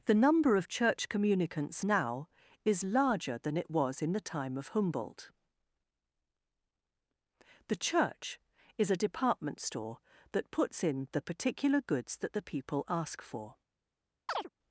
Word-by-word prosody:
The 220 - +6
number 280 +1 +7
of 190 -3 +2
Church 235 -2 +2
communicants 185 -5 +1
now 165 - +1 0.4
is 210 -4 +3
larger 205 - +2
than 150 +6 -3
it 175 - -3
was 140 -3 0
in 160 +4 +1
the 215 - -1
time 135 -4 -5
of 135 - -7
Humboldt. 195 -7 -2 2.4
The - - 0
Church 345 +8 0 0.4
is 210 -2 +2
a 195 - +5
department 210 - 0
store 110 +1 -5 0.3
that - - -2
puts - - -1
in 135 -4 0
the 145 - 0
particular 265 - +1
goods 145 - -2
that - - -5
the 210 - -2
people 140 0 -4
ask 165 -3 -3
for. 110 -4 -11
175 Hz, 135 wpm, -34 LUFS, 145-215 Hz, 2.4 s, number